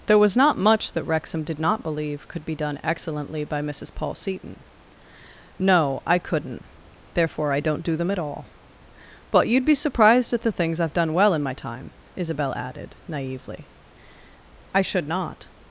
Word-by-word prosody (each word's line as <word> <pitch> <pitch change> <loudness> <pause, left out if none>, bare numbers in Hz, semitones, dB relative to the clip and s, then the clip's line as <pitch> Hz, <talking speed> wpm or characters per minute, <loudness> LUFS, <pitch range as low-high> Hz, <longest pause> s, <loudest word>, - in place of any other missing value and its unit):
There 210 0 +7
was 210 0 +5
not 285 +3 +6
much 215 +2 +4
that - - -3
Wrexham 160 0 -2
did 155 0 -6
not 210 +8 +1
believe 150 -2 -5
could 165 -3 -10
be 160 - -4
done 150 -1 -4
excellently 155 -2 -3
by 150 0 -4
Missus 145 -1 -6
Paul - - -6
Seaton. 190 -2 -7 1.0
"No, 170 -8 +3
I 175 - +5
couldn't: 155 -8 -5 0.5
therefore 155 -3 0
I 140 - +2
don't 155 +1 -2
do 165 -1 0
them 170 +3 -2
at 200 - -1
all. 150 -5 -6 0.8
But - - +5
you'd 255 +2 +3
be 310 - +6
surprised 245 -4 +5
at 235 - +1
the 230 - +1
things 165 -3 -1
I've 165 -2 -1
done 165 -2 +1
well 195 +2 +5
in 150 - -1
my 135 -2 -3
time," 120 0 -10 0.2
Isabel 160 -6 -2
added, 125 0 -9
naively." 135 -5 -8 1.1
I 195 - +5
should 185 -4 -1
not. 175 +1 -5
165 Hz, 175 wpm, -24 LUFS, 150-195 Hz, 1.1 s, There